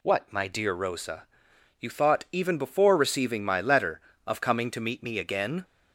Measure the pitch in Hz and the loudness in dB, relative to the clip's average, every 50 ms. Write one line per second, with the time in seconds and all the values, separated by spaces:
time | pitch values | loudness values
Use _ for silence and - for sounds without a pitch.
0 | _ 175 196 151 - _ - 101 98 95 - 110 110 104 92 87 95 92 87 82 | _ 2 2 2 0 _ -4 -4 -4 -2 -4 -2 0 0 0 0 -2 -4 -4 -6
1 | - - 78 82 - _ _ _ _ _ _ _ _ _ _ _ - 117 - - | -8 -10 -10 -12 -12 _ _ _ _ _ _ _ _ _ _ _ -12 -12 -2 2
2 | 147 151 147 - - _ - 180 180 180 175 147 135 - - 190 196 202 196 165 | 2 4 4 2 0 _ -4 -4 -2 -2 -2 -2 -4 -4 2 6 6 6 8 6
3 | 131 113 - 139 127 120 117 107 101 98 95 92 92 127 143 131 101 82 80 - | 4 2 2 -2 -2 -2 -2 -4 0 0 0 0 2 4 2 2 2 0 -8 -10
4 | _ - _ _ _ - 113 - - 131 117 117 120 123 - 123 113 113 123 - | _ -20 _ _ _ -8 -6 -4 0 0 0 0 -2 -4 -6 -6 -6 -6 -6 -6
5 | - 120 113 101 90 90 98 98 101 110 156 185 180 _ _ _ _ _ | -8 -8 -6 -6 -6 -4 -4 -4 -2 -4 -4 -8 -8 _ _ _ _ _